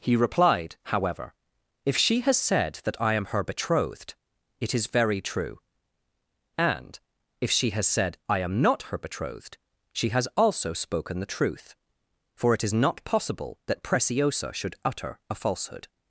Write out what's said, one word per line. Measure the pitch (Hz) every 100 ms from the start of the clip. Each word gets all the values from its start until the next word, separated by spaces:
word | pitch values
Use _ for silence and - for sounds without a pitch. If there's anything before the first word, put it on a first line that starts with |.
He | -
replied, | 120 117 - 175 101 82 -
however, | - 104 92 82 62 _ _ _ _ _
"If | -
she | 131 - 233
has | 262 262
said | - 175 82 -
that | - -
I | 113
am | 110
her | 98 107
betrothed, | 95 - - 165 78 50 - - _ _ _ _
it | 113
is | 120 107 120
very | 113 98
true; | - - 71 55 _ _ _ _ _ _ _ _ _ -
and, | 170 78 52 - _ _ _ _
if | 123
she | - 120
has | 101
said | 101 - 92 - -
I | 98
am | 87 98
not | 185 269 -
her | 90
betrothed, | 82 - 71 55 - - _ _ _
she | - 113
has | 127 120
also | - 220 - -
spoken | 85 - 85 - 87
the | 95
truth; | - 120 - - - _ _ _ _ _
for | _ 120
it | 113
is | 107
not | 110 143 -
possible | - 220 - - 67 - -
that | -
Preciosa | - 123 - 120 143 - 67
should | - 95 -
utter | - - 69 - _
a |
falsehood." | - 110 92 - - - _ _